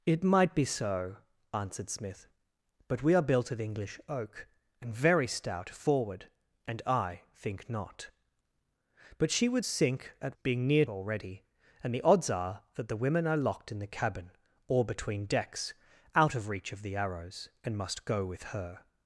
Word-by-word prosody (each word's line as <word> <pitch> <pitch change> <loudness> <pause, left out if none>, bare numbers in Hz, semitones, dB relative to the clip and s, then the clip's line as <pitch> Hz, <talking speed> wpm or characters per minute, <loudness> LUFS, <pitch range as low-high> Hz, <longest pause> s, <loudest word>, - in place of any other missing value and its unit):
"It 165 +1 +4
might 185 -2 +6
be 145 - +4
so," 95 -4 -2 0.4
answered 100 -1 -5
Smith; 100 -5 -7 0.6
"but 125 +1 -2
we 160 +3 +7
are 180 - +8
built 125 -5 +2
of 120 -3 -4
English 105 -1 -6
oak, 115 -8 -7 0.3
and 120 - -8
very 150 +5 +5
stout - - -4
forward, 125 -11 0 0.3
and 115 -2 -6
I 110 -9 +1
think 100 0 -8
not. 105 -7 -7 1.1
But 160 - +4
she 195 +10 +5
would 250 -3 +1
sink 130 -9 +1
at 135 - -6
being 125 -1 +1
near 150 +1 +7
already, 95 -1 -6 0.4
and 125 -1 -2
the 125 - -2
odds 170 0 +7
are 90 +2 -3
that 130 -4 -6
the 110 -3 -3
women 160 +7 +2
are 155 0 +3
locked 135 -4 -1
in 105 - -6
the 100 - -7
cabin 100 -4 -4 0.4
or 125 -2 +4
between 105 -2 -4
decks - - -1 0.4
out 155 -3 +6
of 110 -3 -4
reach 95 -3 -5
of 100 - -11
the 100 -1 -6
arrows, 90 -2 -5 0.2
and 115 -4 -3
must 95 -3 -4
go 105 -4 -1
with 90 -1 -9
her." 90 -4 -8
115 Hz, 175 wpm, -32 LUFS, 100-140 Hz, 1.1 s, are